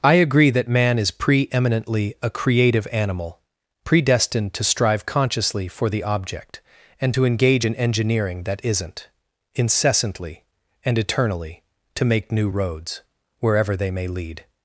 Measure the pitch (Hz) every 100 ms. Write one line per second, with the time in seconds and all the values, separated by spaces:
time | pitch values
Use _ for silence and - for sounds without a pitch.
0 | 143 175 160 139 147 123 120 123 123 120
1 | 101 - - 139 135 127 123 113 110 110
2 | 104 - 117 - - 120 123 110 104 113
3 | 104 90 85 - _ _ _ _ - 165
4 | 131 123 - 117 101 - 104 - 117 107
5 | - 143 135 - - 104 92 - 110 104
6 | 95 104 92 85 - - _ _ _ _
7 | 131 123 127 113 127 131 113 113 120 110
8 | 110 113 98 90 92 101 123 107 85 -
9 | - _ _ _ _ - 113 - 147 -
10 | 110 - 85 80 _ _ _ _ 127 113
11 | 104 - 117 90 80 82 _ _ _ -
12 | 123 113 - 110 104 98 95 80 82 -
13 | _ _ _ _ 113 107 104 95 95 92
14 | 92 90 82 82 _ _